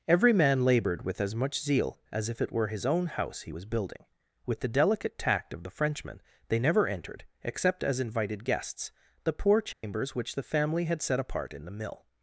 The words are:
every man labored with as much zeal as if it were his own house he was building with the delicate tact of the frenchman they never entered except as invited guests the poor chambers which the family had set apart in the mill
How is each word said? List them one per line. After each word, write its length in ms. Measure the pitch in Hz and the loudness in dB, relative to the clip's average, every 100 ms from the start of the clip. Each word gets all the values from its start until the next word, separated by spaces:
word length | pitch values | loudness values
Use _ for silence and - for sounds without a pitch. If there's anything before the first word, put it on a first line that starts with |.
| - | 4
every 260 | 175 240 | 6 8
man 320 | 208 143 131 | 6 6 6
labored 400 | 127 123 95 85 | 6 4 4 0
with 160 | 113 - | -2 0
as 140 | 101 | -2
much 260 | 110 135 - | 0 -2 -2
zeal 400 | 143 135 69 - _ | 0 0 0 -6 _
as 160 | 113 107 | -6 -4
if 140 | 113 | -4
it 100 | - | -2
were 160 | 110 107 | 0 -2
his 200 | 107 123 | -2 0
own 180 | 175 | 0
house 360 | 180 - 76 - | -2 -4 -6 -6
he 100 | - | -10
was 160 | 82 | -10
building 400 | 101 117 95 - - _ _ _ | -2 -2 -2 -8 -18 _ _ _
with 160 | - 120 | -4 -2
the 80 | 123 | 0
delicate 500 | 131 170 220 - - | 2 4 2 -2 -4
tact 340 | - 98 - | 0 0 -2
of 100 | 85 | -12
the 80 | 85 | -12
frenchman 500 | - 151 151 - - _ _ _ | -2 -2 -2 -10 -14 _ _ _
they 120 | 113 | 0
never 280 | 127 196 127 | 2 2 2
entered 380 | 92 - - - _ | -2 -8 -14 -16 _
except 400 | - - 185 - | -8 0 -2 0
as 160 | 143 127 | -2 0
invited 460 | 120 117 104 104 | -2 -2 -2 -2
guests 460 | 127 95 - - - _ _ _ | -2 -2 -4 -12 -14 _ _ _
the 80 | - | -4
poor 280 | - 202 214 | 0 4 4
chambers 540 | - - 104 107 131 | 2 -10 -6 -4 -4
which 200 | 123 113 | -4 -4
the 80 | - | -6
family 420 | - 151 151 165 | -2 0 0 0
had 160 | 165 165 | -2 -2
set 180 | - 135 | 0 -2
apart 340 | - 80 67 | -2 -4 -4
in 120 | 71 | -10
the 60 | 80 | -10
mill 340 | 104 107 - _ _ | -8 -8 -10 _ _